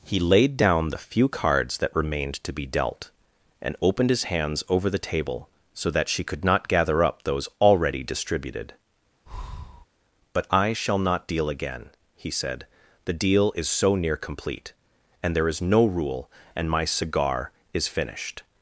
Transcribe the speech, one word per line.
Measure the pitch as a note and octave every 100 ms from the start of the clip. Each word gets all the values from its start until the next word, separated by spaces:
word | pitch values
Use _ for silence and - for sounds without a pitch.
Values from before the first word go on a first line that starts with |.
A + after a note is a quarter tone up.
He | - F#2+
laid | F2 F#2+ C#3 C3+
down | G2+ E2 D#2+
the | -
few | - A2 C3+
cards | - E2 C#2 B1+ -
that | -
remained | E2 D#2 D2 C#2 C2+
to | -
be | D2
dealt, | C#2 C#2 B1+ - - _ _ _ _ _
and | C2+ D2
opened | F2+ G2+ B2+
his | B2
hands | - E2+ D2+ D2+ -
over | F#2 G2
the | F#2+
table, | - E2 C#2 B1+ - _ _
so | - E2+
that | D#2 D2+
she | -
could | F2+ D2
not | F#2 F#2+ -
gather | F2+ D#2+ D#2
up | E2 -
those | - C#2+ - _
already | G#2 F#2+ D#2 C2+
distributed. | C2 - - D#2 C2+ A1 A#1 - _ _ _ _ - - - - - - - _ _ _ _
"But | F#2 -
I | F#2+ G#2
shall | A2+ - G2+
not | F#2 F2 -
deal | D#2+ D2+
again," | C#2+ C#2+ B1+ - _ _
he | _ E2+
said, | - C2+ B1+ - _ _ _
"the | -
deal | D#2+ G2 G2 G2+
is | - D#2
so | - G2
near | G2 E2 D2+
complete. | - D2 - B1+ - _ _ _ _ _
And | F2 D#2+
there | D#2+
is | D#2
no | F2+ G#2+
rule, | A#2 F2 C#2+ C2 - - - -
and | E2
my | D#2+
cigar | D#2+ - E2 D#2+ C#2 C2 C2 _ _
is | E2+ -
finished." | - B1+ - - - _ _